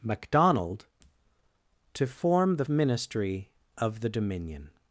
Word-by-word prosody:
Macdonald 110 - +2 1.1
to 135 - 0
form 175 +7 +2
the 140 - -1
ministry 120 -9 -1 0.3
of 110 -1 -3
the 115 - -1
Dominion. 85 -9 -6
115 Hz, 100 wpm, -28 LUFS, 95-145 Hz, 1.1 s, Macdonald